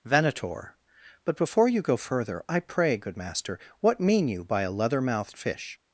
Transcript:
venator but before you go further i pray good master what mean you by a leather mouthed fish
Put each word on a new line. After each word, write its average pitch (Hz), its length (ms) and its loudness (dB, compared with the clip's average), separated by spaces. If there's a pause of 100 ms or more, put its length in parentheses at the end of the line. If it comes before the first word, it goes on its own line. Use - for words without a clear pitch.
venator 135 720 0 (480)
but 165 120 0
before 220 300 4
you 240 140 0
go 131 160 2
further 104 520 -4
i 175 100 0
pray 165 380 0
good 101 200 -10
master 90 440 -8 (200)
what 226 200 4
mean 190 280 4
you 90 160 -4
by 98 180 0
a 95 100 0
leather 113 300 0
mouthed 113 360 -2
fish - 420 -8 (140)